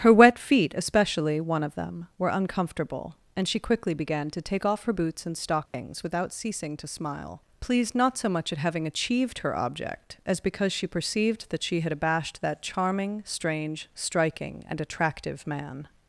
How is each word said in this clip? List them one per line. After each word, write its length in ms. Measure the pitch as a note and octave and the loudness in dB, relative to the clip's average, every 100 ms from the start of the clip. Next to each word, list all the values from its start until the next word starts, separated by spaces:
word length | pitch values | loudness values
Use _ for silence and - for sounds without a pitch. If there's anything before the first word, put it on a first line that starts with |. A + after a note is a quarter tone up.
Her 100 | A3+ | 10
wet 280 | A3 A#3+ A#3+ | 12 10 10
feet, 340 | - C4+ D#3+ | 4 4 6
especially 640 | - - G#3+ G3+ - D3+ D3+ | 0 2 2 2 0 0 0
one 240 | E3 D#3+ | 0 0
of 120 | D3+ | -2
them, 320 | F3 E3+ F3 E3+ - | -4 -6 -8 -12 -4
were 120 | F3+ | -2
uncomfortable, 880 | F#3 F#3+ - E3+ - D3+ C3+ - - _ - | 0 -2 -2 -2 -2 -6 -6 -10 -14 _ -4
and 100 | F#3+ | -2
she 120 | - | -2
quickly 340 | - A3+ - | 0 0 0
began 380 | D#3 D3+ D3+ D3 | -4 -2 -2 -4
to 100 | E3 | -8
take 240 | - G3 | -4 -2
off 200 | G3+ G#3 | 0 0
her 80 | - | -2
boots 340 | F#3 E3 - E3+ | -2 -2 -4 -8
and 100 | E3 | -8
stockings 680 | - D#3 - B2+ - - | -2 -2 -2 -10 -10 -10
without 280 | E3 F3 - | -6 -4 -4
ceasing 460 | - A3+ F#3+ D3+ D3 | -6 -8 -6 -8 -10
to 100 | D3 | -12
smile, 540 | - D#3 C#3+ D3 E3+ _ _ | -8 -8 -8 -12 -16 _ _
pleased 340 | - B3 A3+ | 2 2 2
not 240 | A#3+ B3+ B3+ | 2 2 2
so 120 | G#3+ | 0
much 240 | E3+ - | 0 -2
at 60 | D#3 | -2
having 280 | E3+ E3 D#3+ | -2 -2 -4
achieved 520 | - - A#3+ B3+ - | -4 0 0 0 -2
her 140 | D3 | -4
object 600 | D#2 B2 C#3 - - _ - - | -2 -2 -4 -8 -8 _ -10 -4
as 140 | F#3 | -2
because 320 | F#3+ - G3 | -2 0 -2
she 160 | - F3+ | -2 -4
perceived 600 | F3 - G#3+ A3 A3 - | -4 -2 0 0 0 -6
that 140 | D#3+ | -6
she 180 | - E3+ | -2 -2
had 100 | D#3+ | 0
abashed 480 | D3+ D#3+ E3 D#3 - | 0 0 0 -2 -4
that 220 | D#3 D3+ | -4 -4
charming, 600 | - - F#3 G3 G3 G#3+ - | -6 -2 0 0 -2 -6 -8
strange, 640 | - E3 D#3 D#3 D#3 - | -4 -2 -2 -4 -6 -10
striking, 680 | - - F3 D#3+ - - - - | -10 -2 2 2 0 -12 -12 -8
and 100 | D#3 | -6
attractive 680 | D3+ - D#3+ - D#3 C#3 - | -6 0 0 0 -8 -8 -8
man. 440 | D3 D3 C3+ D3 _ | -6 -8 -12 -14 _